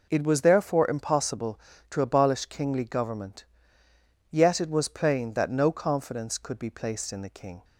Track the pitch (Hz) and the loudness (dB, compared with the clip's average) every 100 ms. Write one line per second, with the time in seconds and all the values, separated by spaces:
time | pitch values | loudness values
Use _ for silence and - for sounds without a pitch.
0 | _ 160 151 151 170 196 - 165 - 147 | _ 0 2 4 6 6 4 2 2 -2
1 | - 151 - 110 113 107 - - _ 156 | 0 0 0 -4 -6 -8 -18 -20 _ -2
2 | 131 143 139 131 - - 143 131 120 127 | 2 4 4 2 -6 -6 -4 -2 -4 -4
3 | 113 110 98 - _ _ _ _ _ _ | -4 -6 -10 -14 _ _ _ _ _ _
4 | _ _ _ 156 165 175 160 156 143 - | _ _ _ 4 4 4 -2 -2 -2 0
5 | 156 135 117 110 87 131 147 160 160 143 | 0 0 -2 -2 -2 2 0 0 -2 -2
6 | - 120 113 - - 117 113 - 117 110 | -4 -10 -8 -8 -8 -8 -8 -6 -6 -6
7 | - 98 98 - 101 90 _ | -8 -10 -12 -12 -16 -16 _